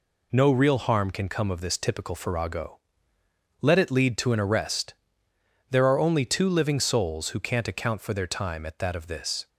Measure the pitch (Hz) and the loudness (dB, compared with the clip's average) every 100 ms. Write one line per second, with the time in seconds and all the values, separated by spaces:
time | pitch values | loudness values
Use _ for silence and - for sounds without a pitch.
0 | _ _ _ 120 143 127 143 131 - 110 | _ _ _ 4 6 6 4 4 2 2
1 | 98 - 98 - 104 87 90 - - 110 | 2 -4 -4 -2 -2 -2 -4 -2 -2 -4
2 | - 87 - 87 85 85 73 - _ _ | -8 -6 -4 -2 -4 -6 -8 -14 _ _
3 | _ _ _ _ _ _ 127 175 170 131 | _ _ _ _ _ _ 4 4 4 2
4 | 131 117 127 110 98 107 76 - - _ | 2 2 0 0 2 0 0 -6 -6 _
5 | _ _ _ _ _ _ _ 131 131 135 | _ _ _ _ _ _ _ 2 4 4
6 | 160 160 127 - 190 175 151 143 - 123 | 2 2 0 0 2 2 2 0 0 0
7 | 87 78 - 107 - 123 104 - 120 107 | 0 -4 -6 -6 -2 -2 -2 -4 -4 -4
8 | - 98 92 - 95 80 78 - 92 87 | -4 -4 -4 -4 -4 -4 -8 -4 -4 -4
9 | 82 78 - - - | -8 -8 -6 -8 -8